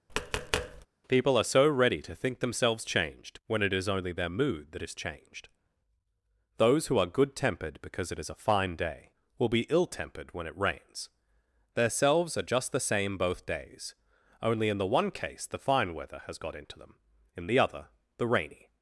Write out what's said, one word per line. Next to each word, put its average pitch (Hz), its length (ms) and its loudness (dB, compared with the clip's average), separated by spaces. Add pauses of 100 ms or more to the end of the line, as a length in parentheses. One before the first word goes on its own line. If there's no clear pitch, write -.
(1080)
People 127 300 4
are 104 60 4
so 135 240 6
ready 123 340 2
to 82 160 -12
think 131 240 -4
themselves 117 460 0
changed 73 640 -4
when 110 140 2
it 98 120 4
is 95 160 0
only 92 240 -2
their 87 160 -2
mood 87 420 -2
that - 120 -8
is - 120 -10
changed! - 540 -12 (1080)
Those 131 300 4
who 135 100 2
are 92 80 6
good 135 300 2
tempered 82 460 -4
because - 300 -6
it - 80 -6
is 82 100 -8
a 82 60 -10
fine 95 420 2
day, 80 340 -6 (260)
will 120 120 2
be 117 200 2
ill 170 180 4
tempered - 460 -10
when 85 140 -6
it 80 100 -12
rains: - 520 -4 (640)
their 117 160 4
selves 151 480 2
are 92 120 -6
just 123 220 0
the 135 80 -2
same 98 380 0
both 90 280 -2
days; - 500 -8 (460)
only 113 280 0
in 104 80 0
the 98 100 0
one 170 240 0
case, - 340 -8
the - 140 -8
fine 120 340 0
weather 71 320 -10
has 82 120 -10
got 76 180 -8
into 73 240 -14
them, - 160 -20 (400)
in 87 120 -8
the 117 120 4
other 76 300 0 (280)
the 123 100 0
rainy. 104 420 -2 (120)